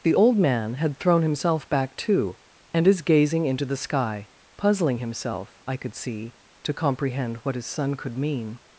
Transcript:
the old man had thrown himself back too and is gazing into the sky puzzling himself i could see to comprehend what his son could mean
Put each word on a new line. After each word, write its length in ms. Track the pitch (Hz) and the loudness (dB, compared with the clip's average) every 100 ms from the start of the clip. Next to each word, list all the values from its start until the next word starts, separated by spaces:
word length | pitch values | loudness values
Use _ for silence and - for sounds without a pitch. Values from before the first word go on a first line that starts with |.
the 120 | 165 | 4
old 240 | 160 226 220 | 6 6 6
man 380 | 156 120 107 | 4 2 -2
had 260 | 127 156 139 | -2 -2 0
thrown 240 | 180 170 | 2 4
himself 460 | 160 147 175 160 - | 4 0 0 -2 0
back 280 | 143 135 - | -2 -2 -6
too 400 | - 190 98 - _ _ _ | 0 2 0 -6 _ _ _
and 140 | 165 170 | 2 4
is 140 | 190 | 2
gazing 440 | 160 156 147 165 | 4 4 4 2
into 200 | 156 131 | 0 -2
the 120 | 135 135 | -4 -6
sky 520 | - 143 117 104 101 _ _ | -2 -2 -2 -4 -10 _ _
puzzling 440 | - 202 196 170 123 | -2 0 2 0 0
himself 600 | 117 117 123 95 104 - - | -4 -6 -6 -6 -8 -12 -8
i 100 | 131 | -6
could 180 | 117 | -8
see 400 | - - 107 117 _ _ _ | -8 -8 -8 -10 _ _ _
to 100 | - | -8
comprehend 640 | 143 156 127 139 127 123 113 | -2 -2 0 -4 -2 -4 -4
what 160 | 139 | -6
his 120 | 127 - | -6 -8
son 280 | - 139 | -4 -4
could 220 | 139 131 120 | -4 -6 -4
mean 420 | 147 135 110 123 _ | -4 -4 -6 -12 _